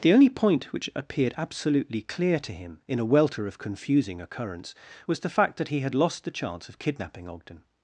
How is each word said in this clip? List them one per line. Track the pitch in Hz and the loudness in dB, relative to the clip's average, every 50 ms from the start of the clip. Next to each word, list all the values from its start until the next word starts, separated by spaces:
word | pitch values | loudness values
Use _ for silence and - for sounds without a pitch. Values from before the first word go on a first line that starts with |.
The | - 160 190 | 6 8 8
only | 262 277 254 | 8 8 6
point | 262 - 220 208 175 131 - - - | 6 2 2 2 2 2 0 -4 -8
which | - - - _ | -8 -8 -6 _
appeared | - 139 _ - 156 131 120 - | -10 -10 _ -2 0 0 0 0
absolutely | - 160 - - - - 156 147 143 - - 117 110 | -6 -8 -8 -8 -4 0 2 2 2 0 -2 -6 -8
clear | - - - - 175 180 170 147 | -6 -6 -4 0 0 2 2 0
to | - - 101 | -2 -8 -12
him | 85 90 85 82 - _ | -12 -12 -14 -14 -16 _
in | - 131 120 | -4 -2 -2
a | 113 | 2
welter | 113 135 147 156 147 - - 104 | 4 6 6 6 4 0 -4 -6
of | 101 - | -6 -8
confusing | - - 110 98 - - - 139 147 120 101 90 87 | -8 -8 -8 -8 -8 -2 2 2 2 2 2 -6 -10
occurrence | 87 _ - - 120 101 90 85 73 - - - - - - - - | -10 _ -8 -8 -6 -6 -8 -10 -12 -14 -18 -18 -20 -20 -20 -12 -4
was | - 165 - | -4 -4 -4
the | - 180 | -4 -2
fact | - - 202 - - | 2 2 2 2 0
that | - 160 - | -6 -6 -4
he | 151 143 | -2 -2
had | 135 135 131 | -2 0 2
lost | 131 156 170 - - _ | 2 2 2 0 -6 _
the | 175 | -10
chance | - - - 98 85 87 - | -8 -6 -6 -6 -8 -8 -12
of | - 110 _ | -16 -18 _
kidnapping | - 151 143 143 95 82 - 95 87 90 | -4 -4 -4 -4 -10 -10 -10 -14 -12 -12
Ogden. | 87 85 _ - 90 80 _ _ _ _ | -12 -14 _ -18 -20 -20 _ _ _ _